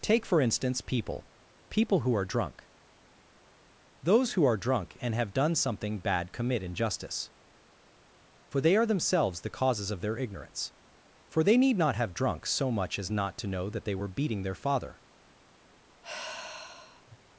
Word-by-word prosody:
Take 225 +2 +3
for 170 -6 +4
instance 125 +1 +1
people 120 -5 -4 0.4
people 215 -5 +3
who 125 0 +2
are 100 -2 +1
drunk. 95 - -4 1.4
Those 230 - +5
who 175 - +3
are 120 -5 +5
drunk 115 -5 -2
and 120 -2 -2
have 115 -2 -1
done 145 +10 +2
something 105 -8 0
bad 90 -1 -1
commit 120 -3 -1
injustice. 95 +4 -3 1.2
For 140 - 0
they 160 +7 +5
are 230 +2 +4
themselves 175 - +2
the - - -5
causes 115 -6 0
of 95 -5 -5
their 110 +2 -2
ignorance. 115 -7 -6 0.5
For 160 - +1
they 210 +3 +7
need 255 -2 +5
not 155 -5 +3
have 115 -8 -2
drunk - - -1
so 135 -2 +2
much 100 -4 -1
as 100 +1 -5
not 100 -2 -1
to 115 -3 -5
know 95 0 -3
that 105 - -7
they 105 -3 -1
were 100 +1 -5
beating 110 0 -2
their 95 0 -4
father. 140 +2 -2
120 Hz, 160 wpm, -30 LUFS, 100-155 Hz, 1.4 s, they